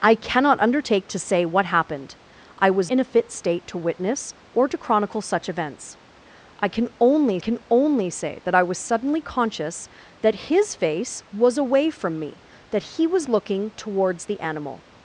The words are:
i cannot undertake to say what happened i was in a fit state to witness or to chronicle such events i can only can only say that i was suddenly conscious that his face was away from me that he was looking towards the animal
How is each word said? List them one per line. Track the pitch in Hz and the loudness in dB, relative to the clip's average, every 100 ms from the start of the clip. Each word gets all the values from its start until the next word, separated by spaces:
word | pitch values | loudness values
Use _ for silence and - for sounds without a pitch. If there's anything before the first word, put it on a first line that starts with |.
i | 208 | 6
cannot | 226 - 254 285 254 | 4 2 0 2 4
undertake | 226 285 - 202 - | 2 0 0 -2 -2
to | 185 | -10
say | - 180 | 0 0
what | 170 180 | 2 0
happened | 180 170 160 147 135 - - - - - | 2 0 0 -8 -10 -20 -20 -20 -20 2
i | 196 | 2
was | 190 170 | 4 0
in | 175 | 0
a | |
fit | - 226 - | 2 0 0
state | - 180 175 - | -6 -4 -4 -6
to | 180 | -4
witness | 165 165 185 269 - - - | -4 -2 -4 -4 -8 -16 -4
or | 220 269 | 0 0
to | - | -2
chronicle | - 214 202 220 | 0 0 0 -6
such | - 175 - | -4 -4 -4
events | 170 151 110 - - - - - - - - | -6 -6 -8 -18 -20 -20 -20 -20 -20 -20 -4
i | 202 | -2
can | - 233 - | 0 -4 2
only | 240 302 277 180 | 4 6 2 0
can | 220 240 - | -2 -6 2
only | 233 302 277 180 | 2 4 2 -2
say | - 156 - | -4 -8 -6
that | 180 | 2
i | 180 | 2
was | 180 180 | 2 -4
suddenly | - 233 269 311 | -2 -2 0 -4
conscious | - - 226 - 156 - - - - - | -4 -2 -2 -2 -8 -8 -18 -20 -20 0
that | 220 208 - | 0 0 0
his | 339 427 | 2 2
face | - 165 160 240 - - | 0 -2 0 -6 -10 -12
was | 202 247 247 | 2 2 4
away | 262 269 311 | 2 2 2
from | - 185 160 | -2 -6 -4
me | 147 - - - - | -8 -12 -20 -20 -4
that | 208 - - | -4 -4 -2
he | 320 | 0
was | 370 277 | 0 0
looking | 214 - 196 214 | -2 0 -4 -4
towards | - 220 196 185 175 - | -8 -4 0 0 -2 -8
the | 208 | -6
animal | 160 156 147 113 - - | -6 -6 -8 -12 -18 -20